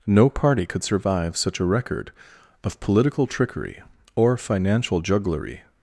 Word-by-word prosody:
No 105 +5 +7
party 140 -8 +2
could 90 +1 -6
survive 95 -4 -1
such - - -1
a 95 - 0
record 100 +7 -2 0.5
of - - -6
political 130 +7 +2
trickery 125 0 -4 0.3
or 120 +2 +4
financial 100 -3 0
jugglery. 95 -2 -2
100 Hz, 135 wpm, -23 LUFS, 95-120 Hz, 0.5 s, No